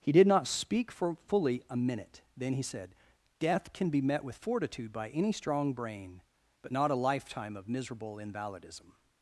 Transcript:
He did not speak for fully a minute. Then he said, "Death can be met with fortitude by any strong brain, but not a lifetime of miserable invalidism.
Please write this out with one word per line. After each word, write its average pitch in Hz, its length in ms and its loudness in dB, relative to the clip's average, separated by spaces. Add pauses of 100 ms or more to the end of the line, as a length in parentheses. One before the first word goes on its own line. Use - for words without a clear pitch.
He 147 100 0
did 185 160 12
not 190 200 6
speak - 440 -2
for 170 240 -2
fully 143 540 0
a 123 80 -4
minute. 123 460 -4 (120)
Then 131 180 -4
he 131 100 -2
said, 95 320 -10 (440)
"Death 165 320 0
can 185 180 0
be 143 120 2
met 143 220 0
with 127 120 -10
fortitude 151 580 -4
by 110 180 -6
any 180 220 0
strong 143 420 -2
brain, 98 480 -8 (400)
but - 120 -8
not 143 200 2
a 135 40 2
lifetime 123 600 -2
of 95 120 -12
miserable 113 500 -6
invalidism. 101 760 -10 (280)